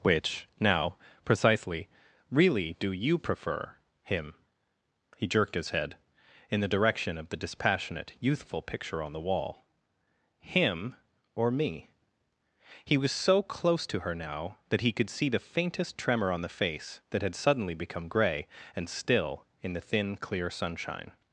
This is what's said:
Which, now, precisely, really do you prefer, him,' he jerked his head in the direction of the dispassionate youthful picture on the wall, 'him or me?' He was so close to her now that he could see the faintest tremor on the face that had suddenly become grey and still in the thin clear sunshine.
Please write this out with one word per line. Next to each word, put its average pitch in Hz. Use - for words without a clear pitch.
Which, -
now, 85
precisely, 107
really 127
do 98
you 123
prefer, -
him,' 78
he 107
jerked 104
his 85
head 76
in 104
the 101
direction 98
of 80
the -
dispassionate -
youthful 123
picture -
on 76
the 80
wall, 82
'him 113
or 117
me?' 123
He 147
was 135
so 196
close -
to 95
her 87
now 80
that 107
he 117
could 107
see -
the 113
faintest -
tremor 110
on 87
the 87
face -
that 98
had 95
suddenly 113
become 85
grey 87
and 85
still 82
in 92
the 85
thin 101
clear 87
sunshine. -